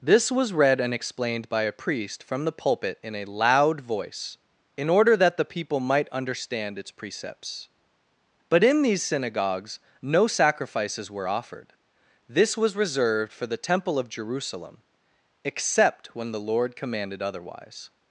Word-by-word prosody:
This 240 Hz, +3 st, +6 dB
was 255 Hz, -3 st, +1 dB
read 140 Hz, -6 st, +5 dB
and 120 Hz, 0 st, -1 dB
explained 115 Hz, -1 st, -4 dB
by 110 Hz, -1 st, 0 dB
a 110 Hz, -1 st, 0 dB
priest 105 Hz, -1 st, -5 dB
from 130 Hz, +3 st, -5 dB
the 160 Hz, -, 0 dB
pulpit 160 Hz, -, -2 dB
in 110 Hz, 0 st, -9 dB
a 100 Hz, -1 st, -7 dB
loud 130 Hz, +9 st, +4 dB
voice, 120 Hz, -, -6 dB, 0.4 s
in 140 Hz, +3 st, -4 dB
order 220 Hz, +6 st, +7 dB
that 180 Hz, -4 st, +4 dB
the -, -, +1 dB
people 165 Hz, -5 st, -4 dB
might 135 Hz, +3 st, +1 dB
understand 125 Hz, -5 st, -5 dB
its -, -, -11 dB
precepts. -, -, -10 dB, 0.8 s
But 170 Hz, +4 st, +6 dB
in 280 Hz, +6 st, +6 dB
these 215 Hz, -, +2 dB
synagogues 110 Hz, -, -2 dB, 0.2 s
no 150 Hz, +10 st, +4 dB
sacrifices 130 Hz, -, 0 dB
were 100 Hz, -2 st, -6 dB
offered; -, -, -6 dB, 0.5 s
this 215 Hz, -, +3 dB
was 220 Hz, -2 st, +1 dB
reserved 125 Hz, -, +1 dB
for 120 Hz, -, -7 dB
the 115 Hz, -1 st, -6 dB
temple 180 Hz, -4 st, 0 dB
of 125 Hz, -2 st, -5 dB
Jerusalem, 120 Hz, +5 st, -7 dB, 0.6 s
except -, -, +1 dB
when 115 Hz, 0 st, -7 dB
the 110 Hz, -1 st, -6 dB
Lord 120 Hz, +4 st, -1 dB
commanded 105 Hz, -7 st, -6 dB
otherwise. 100 Hz, -3 st, -9 dB
125 Hz, 150 wpm, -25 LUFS, 110-160 Hz, 0.8 s, order